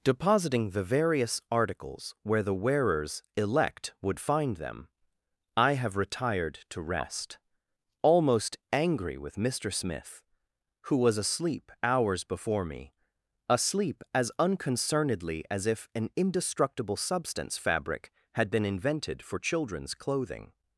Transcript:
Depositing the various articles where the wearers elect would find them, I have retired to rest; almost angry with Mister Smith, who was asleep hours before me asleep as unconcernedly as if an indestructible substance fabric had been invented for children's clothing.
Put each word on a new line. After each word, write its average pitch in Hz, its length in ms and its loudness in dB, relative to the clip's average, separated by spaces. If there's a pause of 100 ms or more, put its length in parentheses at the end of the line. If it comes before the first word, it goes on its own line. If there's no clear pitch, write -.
Depositing 135 680 2
the 98 120 -2
various 135 580 0 (100)
articles 98 720 -2
where 107 180 2
the 98 140 0
wearers 95 680 0 (160)
elect 110 640 0
would 98 200 -2
find 147 340 0
them, 62 320 -10 (720)
I 127 160 6
have 120 240 -2
retired 95 640 -2 (100)
to - 120 -8
rest; 78 580 -4 (640)
almost 147 560 6 (140)
angry 123 460 0
with 71 200 -8
Mister 110 340 -2
Smith, - 520 -6 (600)
who 147 140 2
was 120 200 6
asleep 135 560 -4 (100)
hours 117 400 2
before 101 400 -2
me 69 300 -8 (560)
asleep 151 560 0 (100)
as 123 240 2
unconcernedly 131 1120 0
as 101 160 -2
if 110 280 -2
an 113 200 -2
indestructible 160 800 0
substance - 640 -4
fabric 80 560 -2 (220)
had 113 140 2
been 107 160 2
invented 101 560 -2
for - 200 -6
children's 98 540 -4
clothing. 113 580 -6 (240)